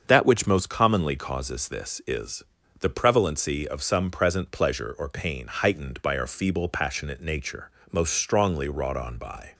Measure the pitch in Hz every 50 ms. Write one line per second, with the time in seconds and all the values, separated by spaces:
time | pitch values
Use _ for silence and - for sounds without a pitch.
0 | _ - 127 135 - 131 120 - - 107 98 92 - - - - 113 110 110 95
1 | 80 73 69 65 - - 65 65 64 - 64 60 - - - - 50 - - -
2 | - - 64 57 52 - - - - _ _ _ _ _ _ - - - - -
3 | - 123 120 123 98 82 76 - - 78 71 73 76 - 71 71 - - 101 90
4 | 92 92 92 - 98 90 87 95 87 - - - 92 69 60 - 53 57 - -
5 | - 69 - - - 85 71 64 60 58 - - - 104 95 78 71 65 64 -
6 | - 73 69 67 62 - - - 98 95 85 92 85 - - - 76 69 - -
7 | - 73 69 64 - 80 78 73 - - - - - - _ _ _ - - 85
8 | 82 82 - - - - 113 104 104 98 85 73 69 73 71 69 67 65 67 64
9 | 62 60 58 58 57 50 50 - - - -